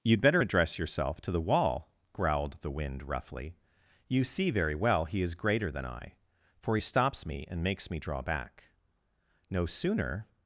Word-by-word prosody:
"You'd 115 -2 +5
better - - +7
address - - +3
yourself - - -2
to - - -4
the 85 - +1
wall," 80 - +1 0.2
growled 75 -2 -1
the 75 - -6
wind 70 -2 -6
roughly. 80 +4 -8 0.5
"You 130 0 +2
see 135 +9 +2
very 75 - +1
well 100 -2 +3
he 90 +4 -2
is 85 -1 -2
greater 105 0 0
than 70 -3 -6
I, 60 +1 -11 0.5
for 110 -1 0
he - - +3
stops 130 +2 +3
me 70 -4 -7
and 85 -2 -5
makes 95 +1 0
me 85 - -5
draw 65 - -5
back." - - -5 0.8
No 90 -2 -1
sooner 110 - 0
90 Hz, 180 wpm, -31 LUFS, 75-110 Hz, 0.8 s, better